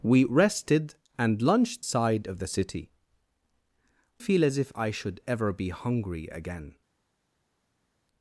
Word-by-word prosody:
We 130 Hz, +4 st, +7 dB
rested 155 Hz, -, +3 dB, 0.2 s
and 115 Hz, -2 st, +1 dB
lunched 235 Hz, -, +3 dB
side 115 Hz, -3 st, 0 dB
of 95 Hz, -1 st, -9 dB
the 95 Hz, -, -6 dB
city. 95 Hz, 0 st, -4 dB, 1.3 s
feel 195 Hz, -8 st, +3 dB
as 140 Hz, -1 st, +2 dB
if 135 Hz, 0 st, -2 dB
I 110 Hz, -2 st, -2 dB
should 100 Hz, -2 st, -7 dB
ever 110 Hz, -6 st, -1 dB
be 90 Hz, +1 st, -5 dB
hungry 90 Hz, -6 st, -5 dB
again. 80 Hz, -2 st, -12 dB
115 Hz, 125 wpm, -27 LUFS, 95-150 Hz, 1.3 s, We